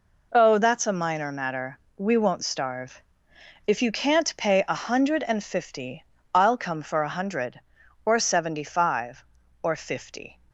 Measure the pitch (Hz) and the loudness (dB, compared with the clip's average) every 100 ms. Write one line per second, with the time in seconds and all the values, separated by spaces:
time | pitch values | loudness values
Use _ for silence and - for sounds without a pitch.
0 | _ _ _ 240 220 214 226 233 220 185 | _ _ _ 6 6 6 4 2 -2 -2
1 | 165 156 143 139 131 131 131 135 _ - | -2 -4 -6 -4 -6 -4 -8 -12 _ -6
2 | 196 233 208 175 - - 135 127 127 - | 0 2 2 0 -4 -4 -4 -6 -12 -18
3 | _ _ _ - - - - 208 240 - | _ _ _ -20 -20 -8 -2 0 0 0
4 | 269 320 - - 208 190 - 165 - 247 | 2 2 2 -2 2 2 2 -4 0 2
5 | 277 311 - 220 - 185 - - 127 160 | 2 0 -2 -4 -2 -6 -6 -12 -12 -12
6 | _ _ _ 180 202 247 180 160 - 156 | _ _ _ 4 4 2 -4 -6 -4 -2
7 | 147 160 196 165 123 - _ _ - _ | -2 -4 -4 -4 -6 -8 _ _ -20 _
8 | - 226 - 175 165 151 147 175 170 127 | 0 2 2 0 0 -6 -4 0 0 0
9 | 120 135 _ _ _ _ 170 156 - 131 | -6 -14 _ _ _ _ -4 -4 -6 -10
10 | - - - _ _ | -8 -18 -18 _ _